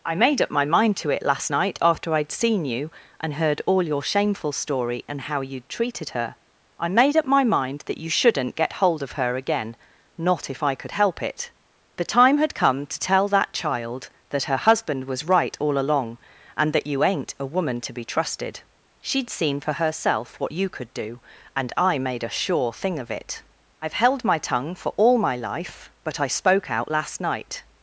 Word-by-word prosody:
I 165 - -2
made 250 - +4
up - - +2
my 145 - +2
mind 205 +7 +4
to 150 - -1
it - - 0
last 140 +1 0
night 170 +7 0
after 165 -1 +3
I'd 150 -1 0
seen 225 -7 +1
you 135 +2 -3 0.3
and 160 -1 -4
heard 150 -1 0
all 190 -1 +4
your 150 -4 -2
shameful 200 -5 0
story 125 -4 -2
and 145 -1 -6
how 145 0 -3
you'd 135 -2 -9
treated 230 - -4
her. 120 -2 -4 0.4
I 170 - -1
made 250 - +5
up 315 - +5
my 275 +1 +5
mind 145 - 0
that - - -4
you 165 - -8
shouldn't 160 - +3
get 160 - -1
hold 170 -6 +3
of 135 - -8
her 125 -3 -1
again, 115 -3 -3 0.4
not 175 -2 0
if 135 +3 -8
I 140 -2 +3
could - - -10
help 205 -4 +2
it. 485 0 -5 0.5
The - - -2
time 255 +4 +7
had 310 +1 +1
come 140 +2 +2
to - - -5
tell 190 +1 +3
that 200 -1 +2
child 125 -5 -4 0.2
that 140 -2 -1
her 135 - +1
husband 160 -6 +3
was 135 +3 -5
right 185 0 +3
all 145 -1 0
along 135 -4 0 0.4
and 155 0 +2
that 150 - 0
you 145 -1 0
ain't 195 - 0
a 140 - -5
woman 135 -5 -2
to - - -6
be 120 -1 -9
trusted. 160 +7 -3 0.4
She'd 265 -3 -1
seen 145 -4 -1
for 150 +2 -3
herself 155 -7 -1
what - - -4
you 190 +4 -1
could 125 -9 -11
do, 115 +3 -8 0.3
and 135 -3 -2
I 180 -3 +3
made 130 -2 -3
a 115 - -3
sure 120 - 0
thing 180 +4 -4
of 125 -2 -8
it. - - -7 0.4
I've 160 0 -5
held 250 +3 +3
my 185 -6 +3
tongue 150 +3 -2
for - - -5
all 240 +4 +6
my 200 - +1
life, 120 - -7
but - - -5
I - - +2
spoke 190 0 +2
out 115 +7 -2
last 155 -1 -2
night. - - -4
155 Hz, 210 wpm, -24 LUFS, 135-195 Hz, 0.5 s, time